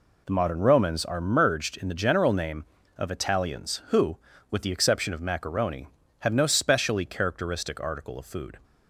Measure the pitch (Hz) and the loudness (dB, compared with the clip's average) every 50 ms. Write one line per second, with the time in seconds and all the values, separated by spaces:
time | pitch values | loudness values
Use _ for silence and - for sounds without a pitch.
0 | _ _ _ _ _ - 95 92 87 85 82 82 95 120 147 139 101 85 82 78 | _ _ _ _ _ -2 2 2 2 2 2 2 6 6 6 6 6 2 0 -2
1 | - - 87 87 87 92 110 151 170 113 82 78 76 - - - 104 92 85 85 | -4 -4 -4 -4 -2 0 2 4 4 4 2 0 -4 -8 -8 -6 -6 -6 -4 0
2 | 101 117 156 196 185 135 104 92 82 80 78 78 78 _ _ _ _ _ _ - | 2 2 4 4 4 4 2 2 0 -2 -6 -8 -12 _ _ _ _ _ _ -6
3 | 98 87 90 - - - 98 95 92 85 69 57 50 - - - - - - 226 | -6 -6 -4 -4 0 0 2 2 0 -2 -4 -8 -8 -10 -10 -10 -4 0 2 2
4 | 120 80 78 - _ - - - _ _ - 101 - 98 90 - - - 110 - | 2 2 -2 -10 _ -20 -20 -20 _ _ -6 -4 -2 -4 -2 0 2 2 2 2
5 | - 110 85 78 85 92 90 85 - 80 80 104 117 92 73 65 69 - _ _ | 0 -6 -6 -4 -4 -4 -4 -4 -4 -4 -2 -2 -2 -2 -4 -8 -12 -16 _ _
6 | _ _ _ _ - 113 110 127 151 147 - - - - 135 135 - - 110 98 | _ _ _ _ -2 0 2 2 2 2 2 0 4 4 2 2 2 0 0 -2
7 | 90 - - - 101 90 - - 90 85 87 85 - - 73 - - 80 80 71 | -2 -4 -2 -2 -2 -2 -2 -4 -4 -4 -4 -4 -6 -8 -8 -6 -6 -6 -6 -6
8 | - - 62 65 67 - - 90 67 57 - - _ _ _ _ _ | -10 -12 -12 -12 -12 -10 -10 -8 -8 -10 -14 -18 _ _ _ _ _